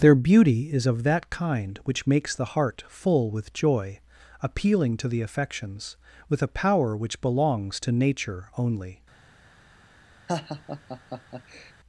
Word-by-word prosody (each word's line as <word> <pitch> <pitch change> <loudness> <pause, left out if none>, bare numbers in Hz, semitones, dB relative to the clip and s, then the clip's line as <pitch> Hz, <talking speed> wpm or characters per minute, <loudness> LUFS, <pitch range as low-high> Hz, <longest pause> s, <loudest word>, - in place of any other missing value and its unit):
Their 150 -1 +11
beauty 140 - +6
is 130 -1 +1
of 115 -2 +1
that 155 +4 +1
kind 115 - -4
which 130 -1 -3
makes 145 +1 +2
the 130 - -5
heart 145 -7 -1
full 150 - +1
with 105 -5 -8
joy 110 -10 0 0.4
appealing 175 - +1
to 125 - -3
the 120 -1 -2
affections 110 -3 -7 0.3
with 145 -1 -1
a 140 - +1
power 175 - +1
which 115 +2 -6
belongs 125 -7 0
to 125 - -3
nature 120 -6 -1
only. 105 -7 -4
125 Hz, 125 wpm, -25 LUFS, 110-145 Hz, 0.4 s, Their